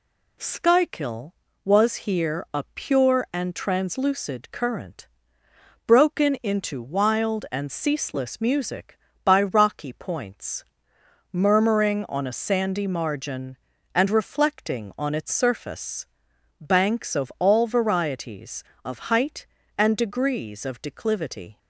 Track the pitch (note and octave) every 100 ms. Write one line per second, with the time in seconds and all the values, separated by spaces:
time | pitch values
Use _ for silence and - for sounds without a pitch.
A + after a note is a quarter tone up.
0 | _ _ _ _ - - F4 F4 F4 -
1 | C3+ A2+ D3 _ _ _ F#3+ G3+ A#3+ -
2 | - F#3 D#3+ D#3+ - D3 - - - C4+
3 | C4 B3+ - F3+ F3+ - - F#3 F#3+ -
4 | C#4 C#4 - B2+ - - A#3+ G#3+ F#2+ -
5 | - _ _ _ _ _ _ _ - A#3
6 | D4+ - C#4+ C#4 G3+ G3+ - C3 A#2+ F3+
7 | G#3 A3 A3+ A3 - C3+ C#3+ - C#4+ D4
8 | - C#3+ B2 - A3+ C#4+ - G2 - _
9 | _ _ - F#3+ G3+ G#3 G#3 - C#3 -
10 | - D#3+ G2+ G2 - - _ _ _ _
11 | _ _ _ F3 G3+ G#3+ A3 G#3+ G#3 G#3
12 | G3+ C3+ C3+ - - F#3+ F#3+ F#3+ G3+ F3
13 | E3 D3 C#3+ C3 C3 B2 _ _ _ -
14 | F#3+ G#3+ - - D4 - - B2 G#2 -
15 | D3 D3+ - - B3 A#3 - E2 - -
16 | - _ _ _ _ _ D3+ F#3 G3 A3+
17 | - D#3 C3 - F#3 A3 A#3 A#3+ A3 F3+
18 | D#3+ C3 - G2 G#2 - - _ B2 C3
19 | - A3+ D4+ - - _ _ - G#3+ G#3+
20 | A3+ B3 C4+ A#3+ A2 G#2 C3+ B2 C#3+ -
21 | A3 G#3 D3+ - F2+ G#2+